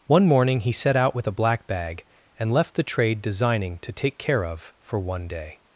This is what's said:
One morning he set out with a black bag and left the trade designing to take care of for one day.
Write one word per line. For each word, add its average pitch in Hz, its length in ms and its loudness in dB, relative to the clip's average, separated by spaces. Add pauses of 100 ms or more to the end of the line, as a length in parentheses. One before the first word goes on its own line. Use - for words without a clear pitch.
One 180 200 6
morning 131 360 4
he 120 100 0
set 135 240 2
out 131 200 2
with 120 120 -4
a - 40 -2
black 113 360 0
bag 85 380 -6 (340)
and 113 120 -2
left 143 240 0
the 165 80 0
trade 110 380 0
designing 104 580 -2
to - 120 -12
take - 260 -4
care 127 260 0
of 82 360 -10
for - 200 -6
one 90 280 -6
day. 80 340 -12 (140)